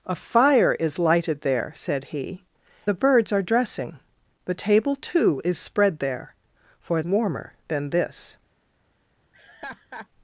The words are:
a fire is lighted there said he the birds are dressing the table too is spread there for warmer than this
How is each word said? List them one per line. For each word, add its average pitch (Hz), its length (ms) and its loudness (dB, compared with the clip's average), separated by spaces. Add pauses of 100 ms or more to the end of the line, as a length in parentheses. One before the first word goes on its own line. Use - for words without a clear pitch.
a 180 80 -2
fire 233 580 4
is 156 240 -2
lighted 165 440 0
there 135 340 -2
said 139 300 -4
he - 380 -8 (420)
the 202 80 0
birds 254 380 2
are 196 100 2
dressing 214 560 -2 (460)
the 180 100 -4
table 214 420 2
too 202 500 0
is 175 120 0
spread 196 420 0
there 131 340 -6 (480)
for 165 200 -2
warmer 185 520 -2 (120)
than 143 240 -4
this - 460 -4 (1900)